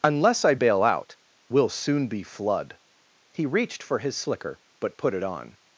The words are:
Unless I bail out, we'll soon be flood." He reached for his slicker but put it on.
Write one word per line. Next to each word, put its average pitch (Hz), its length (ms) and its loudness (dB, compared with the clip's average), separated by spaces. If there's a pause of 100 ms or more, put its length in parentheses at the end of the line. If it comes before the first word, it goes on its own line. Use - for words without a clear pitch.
Unless 151 420 4
I 147 100 6
bail 113 300 4
out, 104 340 0 (320)
we'll 123 200 4
soon 143 380 -2
be 104 160 -6
flood." 92 560 -4 (520)
He 156 140 -4
reached 190 380 -4
for 123 160 -2
his 127 160 -4
slicker - 460 -6 (180)
but - 180 -6
put - 160 -2
it 92 100 -4
on. 73 340 -8 (200)